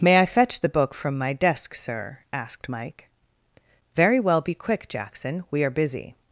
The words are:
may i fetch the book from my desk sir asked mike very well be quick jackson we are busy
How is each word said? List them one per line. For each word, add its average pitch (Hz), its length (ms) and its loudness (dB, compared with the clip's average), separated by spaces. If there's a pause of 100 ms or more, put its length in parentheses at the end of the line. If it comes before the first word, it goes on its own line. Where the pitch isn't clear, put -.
may 180 160 8
i 185 60 6
fetch 247 360 2
the - 100 0
book 139 240 0
from 139 240 -4
my 135 160 -4
desk 165 400 -2
sir 113 460 -6 (120)
asked - 380 -8
mike 120 420 -10 (840)
very 220 240 4
well 175 200 4
be 165 140 -4
quick - 340 -4
jackson 135 640 -8
we 147 140 0
are 135 80 0
busy 131 460 -4 (140)